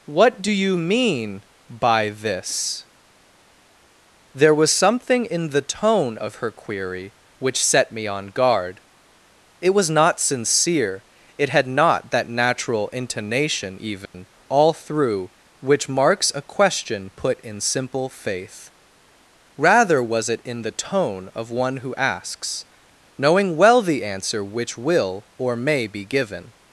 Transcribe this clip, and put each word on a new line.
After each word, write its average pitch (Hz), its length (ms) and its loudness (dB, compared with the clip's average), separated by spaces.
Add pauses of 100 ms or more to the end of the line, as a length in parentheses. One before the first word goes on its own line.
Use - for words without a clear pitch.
"What 196 360 4
do 202 100 -2
you 196 280 2
mean 165 640 -2 (260)
by 113 420 2
'this'?" 104 760 -6 (1500)
There 151 220 6
was 151 160 4
something 240 540 2
in 170 240 -4
the 143 120 0
tone 165 560 0
of 107 200 -8
her 110 160 -6
query 95 640 -8 (240)
which 131 240 -2
set - 280 2
me 110 160 -6
on 98 200 -6
guard. 101 540 0 (800)
It 180 120 2
was 190 200 2
not 156 300 4
sincere; 117 840 -2 (340)
it 143 120 0
had 135 180 2
not 139 460 2
that 117 160 -2
natural 120 640 0
intonation, 120 880 -4
even, 98 480 -10 (180)
all 151 260 4
through, 120 580 -2 (280)
which 135 300 2
marks 135 440 2
a 147 100 -8
question 110 680 -2
put - 300 -4
in 104 180 -14
simple 131 500 -4
faith. - 640 -10 (840)
Rather 170 440 6
was 113 280 0
it 113 160 -2
in 120 160 -8
the 110 100 -6
tone 104 640 -4
of 117 160 -8
one 127 280 -2
who 127 180 -8
asks, - 680 -4 (540)
knowing 170 400 2
well 226 240 8
the 151 240 -2
answer 101 400 -6
which 113 320 -6
will 117 500 -2 (100)
or 123 200 -2
may 123 320 0
be 101 160 -8
given. 101 480 -4 (200)